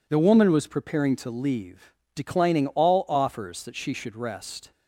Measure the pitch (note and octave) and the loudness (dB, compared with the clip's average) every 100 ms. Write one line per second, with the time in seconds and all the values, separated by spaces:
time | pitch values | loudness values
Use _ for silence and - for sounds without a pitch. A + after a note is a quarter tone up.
0 | _ D3+ F3 A3+ G#3 D#3 - D3 - D#3 | _ 2 6 6 6 4 0 -8 -4 -2
1 | C#3+ B2 B2+ A#2 C#3 B2 F#2 - - _ | 0 -2 -4 -6 -4 -4 -6 -20 -20 _
2 | _ - - F3+ F3 D#3+ C#3 - E3 F#3 | _ -14 -4 0 2 2 0 0 2 2
3 | - C#3+ C3+ - F#2+ - - - - B2+ | 0 -2 -2 -4 -12 -12 -14 -10 -8 -8
4 | A#2+ A2 A#2 F#2+ - - - _ | -10 -10 -10 -10 -14 -16 -20 _